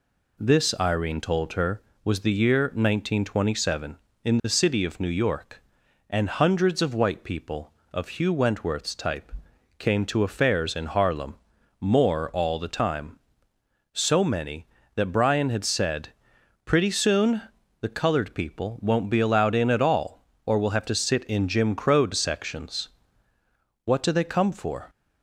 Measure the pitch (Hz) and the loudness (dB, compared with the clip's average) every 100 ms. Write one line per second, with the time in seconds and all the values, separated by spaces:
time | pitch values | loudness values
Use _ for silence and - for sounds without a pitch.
0 | _ _ _ _ 110 151 - - 90 85 | _ _ _ _ 4 4 4 0 0 2
1 | 82 80 - 82 80 - 87 104 _ _ | 0 -4 0 0 0 -2 -2 -2 _ _
2 | - 101 110 101 113 131 143 - 110 104 | -2 0 0 2 2 2 0 0 2 0
3 | - 107 101 104 101 107 - 78 73 87 | 0 -2 0 0 0 0 -2 -2 -6 -14
4 | _ _ 120 117 113 - 175 123 87 - | _ _ 0 0 0 0 0 0 -2 -2
5 | 90 87 113 73 - - _ _ _ _ | -4 0 -2 -2 -10 -20 _ _ _ _
6 | _ 104 101 - 160 185 185 165 160 117 | _ -2 -2 2 2 2 0 0 -4 0
7 | 110 - - 82 - 78 76 _ _ 90 | 0 -2 -8 -8 -6 -10 -10 _ _ -8
8 | 87 - 175 160 123 107 85 76 - - | -8 -4 -2 2 0 0 -4 -4 -6 -6
9 | - 73 - - - _ _ _ 117 104 | -6 -6 -10 -16 -16 _ _ _ 0 0
10 | 101 113 101 - 139 92 80 85 82 101 | 0 0 -2 0 0 2 -2 -6 -2 2
11 | 95 76 69 - _ _ _ _ 95 127 | 2 0 -8 -12 _ _ _ _ 2 4
12 | 120 80 80 90 82 82 85 - 110 76 | 4 2 -2 -2 -2 -2 -6 -2 -2 -2
13 | 76 - _ _ _ _ _ _ _ - | -10 -18 _ _ _ _ _ _ _ -6
14 | - 165 190 95 73 76 - _ _ - | 2 2 2 -2 -4 -10 -14 _ _ -2
15 | 98 98 123 143 139 113 - - 90 76 | 0 2 4 2 0 -2 -2 -2 0 -2
16 | - _ _ _ _ _ - 165 196 190 | -8 _ _ _ _ _ 0 2 2 0
17 | 214 202 220 226 - _ _ _ 110 - | 2 4 2 0 -6 _ _ _ -8 -2
18 | 165 151 104 - 82 - 95 113 101 113 | 2 2 0 -4 -6 -6 -8 -4 0 0
19 | 101 113 110 110 107 117 117 117 143 120 | 2 2 4 4 4 2 2 2 2 0
20 | 73 - _ _ - 107 104 107 - 107 | -2 -12 _ _ -2 0 2 -2 -2 -4
21 | - 127 - 104 98 107 110 95 - 147 | 0 -2 0 -2 2 2 0 0 2 2
22 | 113 - - 78 - 80 76 - - _ | 2 -2 -4 -4 -6 -10 -10 -10 -12 _
23 | _ _ _ _ _ _ _ _ - 131 | _ _ _ _ _ _ _ _ -2 0
24 | - 165 165 - 196 - 85 65 - _ | 2 0 0 0 0 -2 -8 -8 -12 _
25 | _ _ | _ _